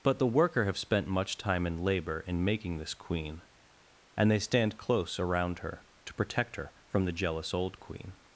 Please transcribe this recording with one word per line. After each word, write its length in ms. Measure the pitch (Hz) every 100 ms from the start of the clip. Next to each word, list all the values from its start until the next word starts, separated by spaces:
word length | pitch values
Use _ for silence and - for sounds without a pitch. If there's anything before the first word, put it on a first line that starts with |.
But 160 | 139 131
the 80 | 127
worker 380 | 123 170 127
have 120 | 101 92
spent 300 | - 104 82
much 300 | 95 95 -
time 280 | 104 90 87
and 120 | 82
labor 420 | 92 95 80 80
in 220 | 90 87
making 340 | 92 107 90 80
this 160 | 78
queen, 480 | - - 85 78 80 - _ - - _ _ _ -
and 140 | 107
they 80 | 107
stand 380 | - 127 107 -
close 420 | - 117 85 -
around 400 | 90 87 90 85
her 260 | - - - -
to 80 | -
protect 420 | - 104 - 117
her 180 | - 71 - -
from 180 | 101
the 60 | 92
jealous 420 | 85 90 80 -
old 260 | 90 92 -
queen. 340 | - 82 95 - -